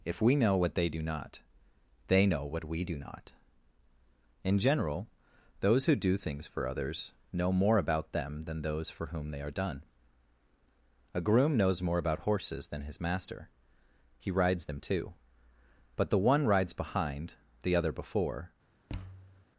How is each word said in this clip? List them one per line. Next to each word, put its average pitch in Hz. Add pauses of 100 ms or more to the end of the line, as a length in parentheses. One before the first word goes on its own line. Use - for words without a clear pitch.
If -
we 120
know 107
what 90
they 87
do 80
not, 78 (640)
they 95
know 80
what 78
we 82
do 82
not. - (1080)
In 98
general, 101 (520)
those 110
who 156
do 95
things 73
for 67
others, 69 (180)
know 90
more 98
about 80
them 73
than 80
those 78
for -
whom 76
they 71
are 73
done. 87 (1300)
A 87
groom 123
knows 95
more 87
about 78
horses 95
than 71
his 73
master. 87 (680)
He -
rides 90
them 71
too: 80 (800)
but 98
the 101
one 135
rides 95
behind, 78 (300)
the 87
other 82
before 76 (1080)